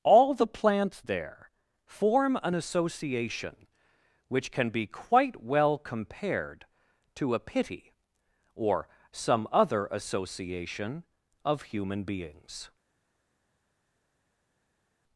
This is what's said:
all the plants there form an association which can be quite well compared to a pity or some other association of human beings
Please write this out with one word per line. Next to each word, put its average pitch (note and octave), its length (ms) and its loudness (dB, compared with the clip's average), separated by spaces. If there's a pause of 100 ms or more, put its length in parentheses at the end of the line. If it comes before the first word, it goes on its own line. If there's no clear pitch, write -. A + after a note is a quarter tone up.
all B3 300 10
the A3+ 140 2
plants G3+ 540 0
there E2+ 500 -6 (340)
form B3+ 560 2
an F3 140 0
association D3 1120 -4 (640)
which B2+ 200 -2
can A#2 200 0
be G#2+ 160 -2
quite - 580 0
well D3 340 2
compared G#2+ 880 -8 (500)
to B2 180 0
a A2 60 0
pity - 520 -8 (640)
or G2+ 320 0 (240)
some A2+ 400 0
other C3+ 360 2
association G2 1160 -6 (400)
of D3 200 -2
human G2+ 400 -6
beings F2+ 680 -10 (2500)